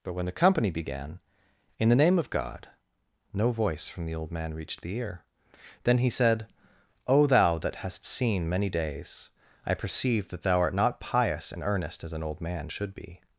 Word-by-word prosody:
But 90 - -6
when 90 0 -4
the 90 - -3
company 170 - +4
began, 75 0 -7 0.6
"In 110 - +3
the 120 - +7
name 165 +8 +6
of 165 - -2
God," - - -5 0.6
no 110 +5 +2
voice 105 -9 0
from 85 -2 -7
the 80 - -5
old 80 -1 -7
man 80 -1 -5
reached 80 -1 -7
the 90 +4 -6
ear. 105 -8 -6 0.6
Then 125 0 +4
he 125 +1 +3
said:" 115 -2 +2 0.6
O 145 +3 +6
thou 85 -11 +5
that - - -5
hast - - -2
seen 100 -9 +2
many 95 +3 0
days, 80 -6 -4 0.3
I - - 0
perceive 115 -7 +2
that 90 -2 -9
thou 90 -1 +3
art 90 - +1
not - - +1
pious - - 0
and - - -9
earnest 95 -5 -2
as 80 0 -6
an 80 0 -5
old 80 +2 -6
man 85 -2 -5
should 100 +3 -6
be. 90 -3 -14
90 Hz, 195 wpm, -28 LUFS, 80-115 Hz, 0.6 s, the